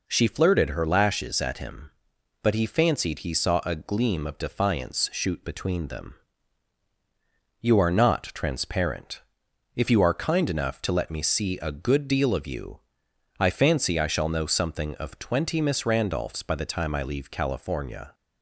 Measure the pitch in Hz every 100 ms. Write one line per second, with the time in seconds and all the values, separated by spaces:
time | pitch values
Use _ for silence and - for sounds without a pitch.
0 | _ - 117 - 170 190 76 73 80 92
1 | 104 - - - 64 - 58 - 76 _
2 | _ _ _ _ 107 107 110 - 165 139
3 | 85 76 - 80 92 87 - 80 - 104
4 | 120 82 73 71 78 - 101 76 64 -
5 | - - 95 85 - - 95 90 71 58
6 | 50 - _ _ _ _ _ _ _ _
7 | _ _ _ _ _ _ 117 110 87 92
8 | 117 78 - - 78 65 - - 85 50
9 | 50 - _ _ _ _ _ - 120 113
10 | 87 - - 175 175 78 67 - - 90
11 | - 80 - - 101 90 78 73 117 143
12 | 139 135 135 90 71 60 50 52 _ _
13 | _ _ _ _ 92 - 143 160 - 82
14 | 78 - 80 80 78 - 82 78 76 -
15 | 73 - - 127 160 160 147 135 117 113
16 | 107 71 55 - - 76 73 - 80 73
17 | 65 71 67 - 69 67 - 82 67 52
18 | 50 _ _ _